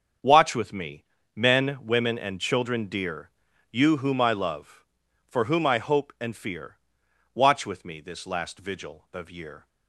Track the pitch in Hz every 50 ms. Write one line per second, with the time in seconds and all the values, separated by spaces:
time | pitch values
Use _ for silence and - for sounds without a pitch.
0 | _ _ _ _ - 123 143 156 160 - - 123 104 - - 98 85 73 71 76
1 | _ _ _ _ _ _ _ 107 113 127 127 131 135 139 143 127 - 110 117 120
2 | 120 117 113 - - 101 95 90 - - 135 123 123 120 123 117 110 92 104 101
3 | 92 87 80 76 82 _ _ _ _ _ _ _ _ _ - 117 139 156 160 135
4 | 127 139 135 127 123 117 110 98 95 85 78 73 73 - - - _ _ _ _
5 | _ _ _ _ _ _ - 127 110 104 160 170 160 139 123 113 - - 147 143
6 | 135 - _ _ 120 117 107 - - 113 87 80 71 - - _ _ _ _ _
7 | _ _ _ _ _ _ _ 110 131 139 143 - - 110 92 - - 87 80 78
8 | 76 90 85 - - 92 92 87 82 - - - 90 98 95 85 92 76 76 87
9 | _ _ - 90 85 - 90 87 80 76 71 78 _ _ _ _ _